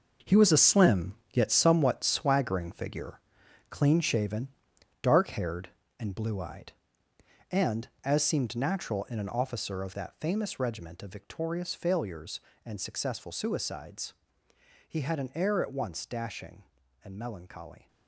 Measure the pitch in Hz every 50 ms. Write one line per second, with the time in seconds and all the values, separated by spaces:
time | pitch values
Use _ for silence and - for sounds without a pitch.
0 | _ _ _ _ - - 190 214 214 - 165 143 - - - 202 190 143 104 92
1 | 85 92 - _ _ _ - 123 113 - - - - 165 165 165 147 127 - -
2 | - - - - - 139 139 139 127 - 95 90 85 85 - - 101 98 - 82
3 | 71 - - - _ _ _ _ _ - - - _ _ - - 147 143 156 170
4 | 160 - - 110 107 98 104 110 135 131 _ _ _ _ _ _ _ _ _ _
5 | - 127 127 175 190 - - - 92 82 82 87 92 - _ _ _ _ _ _
6 | 117 101 92 110 110 113 107 95 87 80 82 95 - - - _ _ _ _ _
7 | _ _ _ _ _ _ _ _ _ _ - 190 185 123 107 113 113 - _ _
8 | - 139 143 151 - - - 147 127 110 - 120 131 156 196 185 - - 110 98
9 | 101 - 120 110 101 92 - 120 131 - - 101 - - 98 92 95 95 - 101
10 | 90 - _ _ - 160 196 214 214 202 - - 131 120 107 - 85 82 85 -
11 | - 98 - - _ _ - - 165 165 165 175 175 - - - - 170 185 170
12 | 120 98 85 78 78 - - - _ _ _ _ _ 120 110 104 - - - -
13 | - 135 117 - - 90 - - - 233 202 127 - - - 73 73 78 - -
14 | - - _ _ _ _ _ _ _ _ _ _ _ _ _ _ _ _ - 160
15 | 127 147 165 147 135 127 - 156 180 208 208 190 147 92 131 135 120 95 80 -
16 | - _ - 117 117 110 - - 95 85 82 90 - _ _ _ _ _ _ _
17 | _ 101 95 101 120 123 107 90 90 90 - 90 82 80 78 76 - _ _ _
18 | _